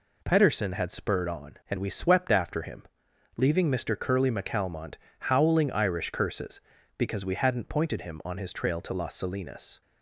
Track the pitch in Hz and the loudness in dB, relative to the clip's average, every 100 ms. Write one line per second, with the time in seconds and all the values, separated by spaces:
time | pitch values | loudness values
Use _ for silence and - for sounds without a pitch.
0 | _ _ - 185 190 - 101 90 90 - | _ _ 2 6 6 4 -2 -2 -4 -4
1 | - 95 87 82 73 - _ 92 98 - | 0 2 0 -4 -10 -18 _ -4 -2 0
2 | - 175 - 101 85 85 - 53 - _ | 4 4 6 2 2 -4 -6 -12 -16 _
3 | _ _ _ - 131 156 170 131 - 107 | _ _ _ 2 2 4 2 0 0 -2
4 | - 131 131 110 - 110 95 80 80 - | 0 2 2 0 -2 -2 -2 -4 -10 -14
5 | - _ - 131 156 165 147 101 104 85 | -20 _ 0 4 4 4 2 2 0 0
6 | - - 95 - - - _ _ _ - | -4 -2 -2 -2 -10 -12 _ _ _ -4
7 | 117 104 95 92 131 123 - 147 160 101 | -2 -2 -2 0 0 0 -2 -2 0 -2
8 | 90 78 90 90 92 - 92 85 - 90 | -4 -8 -6 -6 -6 -2 -2 -2 -4 -4
9 | 82 - 92 98 78 - - - _ _ | -4 -4 -4 -4 -8 -10 -14 -16 _ _